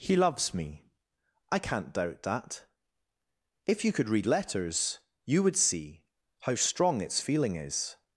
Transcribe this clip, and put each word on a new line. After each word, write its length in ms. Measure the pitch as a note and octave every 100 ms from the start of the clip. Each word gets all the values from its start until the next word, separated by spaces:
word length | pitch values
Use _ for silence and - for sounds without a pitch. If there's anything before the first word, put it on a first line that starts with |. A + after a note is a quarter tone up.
"He 140 | -
loves 400 | F#3 F3+ C3+ -
me; 300 | F2+ D2+ D2+ _ _ _ _ _ _ _
I 80 | G3
can't 340 | - A2+ D2
doubt 300 | G2 F2 D2+
that. 440 | F#2+ A#2+ - - - _ _ _ _ _ _ _ _ _ -
If 180 | G#3+
you 80 | A3
could 160 | E3+ A2
read 200 | A2 F#2+
letters, 720 | E3+ - G2+ F2 E2 - - _ _ -
you 160 | D#3+
would 140 | F#3+ -
see 500 | - F2 D2+ D#2+ _ _ _ _
how 120 | -
strong 480 | A#2+ - - F3+ B2+
its 180 | F2 -
feeling 360 | - D3+ B2 E2+
is." 400 | C#2+ - - - _